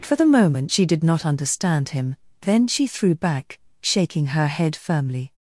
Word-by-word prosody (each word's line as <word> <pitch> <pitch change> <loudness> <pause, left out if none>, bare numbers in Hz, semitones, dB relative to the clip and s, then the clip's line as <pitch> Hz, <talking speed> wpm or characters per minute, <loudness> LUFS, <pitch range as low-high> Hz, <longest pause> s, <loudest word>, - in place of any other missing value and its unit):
For 290 - 0
the 325 +2 +3
moment 180 - +4
she 190 - +3
did 165 -1 0
not 165 0 +2
understand 145 +1 -1
him, 130 -3 -5 0.3
then 220 +6 +3
she 275 +3 +1
threw 200 -6 0
back, 155 -4 -5 0.2
shaking 165 -6 0
her 150 +2 0
head 155 +1 -2
firmly. 135 -7 -4
160 Hz, 175 wpm, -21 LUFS, 140-195 Hz, 0.3 s, moment